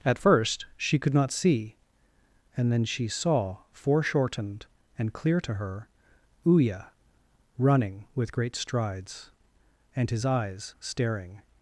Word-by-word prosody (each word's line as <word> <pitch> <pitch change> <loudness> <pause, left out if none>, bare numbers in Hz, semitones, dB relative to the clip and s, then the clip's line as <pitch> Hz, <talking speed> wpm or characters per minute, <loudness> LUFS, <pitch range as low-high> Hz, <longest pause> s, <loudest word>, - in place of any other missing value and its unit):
At - - +3
first 405 - +4
she 155 -4 +2
could 150 0 0
not 140 -2 +4
see, 115 - +1 0.8
and 120 -1 +2
then 120 -1 +2
she 115 +1 -2
saw, 115 - 0 0.2
foreshortened 130 -8 0 0.3
and 110 -2 -3
clear 165 +6 +1
to 115 - -5
her, 100 +1 -8 0.6
Uya, 130 - +4 0.7
running 125 -7 +3
with 115 -5 -2
great 120 -1 -2
strides 105 -7 -5 0.7
and 125 -1 0
his 115 +1 -2
eyes 110 -7 -2
staring. 105 -6 -4
120 Hz, 125 wpm, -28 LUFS, 105-140 Hz, 0.8 s, first